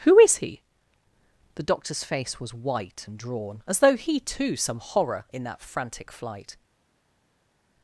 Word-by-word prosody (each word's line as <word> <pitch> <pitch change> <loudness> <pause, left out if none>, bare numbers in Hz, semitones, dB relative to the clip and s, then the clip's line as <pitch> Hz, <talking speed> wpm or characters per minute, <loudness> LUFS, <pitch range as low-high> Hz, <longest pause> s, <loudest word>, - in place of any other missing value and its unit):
"Who 355 +6 +8
is 445 -3 +11
he?" - - -9 0.9
The - - -7
doctor's - - -2
face 130 -3 -5
was 120 -1 -11
white 115 -6 -6
and 105 +1 -14
drawn 110 -3 -9
as 190 - +1
though 275 -1 +8
he, 290 +5 -2
too, 270 +2 -3
some 115 - -2
horror - - -2
in 130 0 -8
that 120 -2 -10
frantic 125 -3 -8
flight. - - -13
125 Hz, 155 wpm, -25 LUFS, -, 0.9 s, is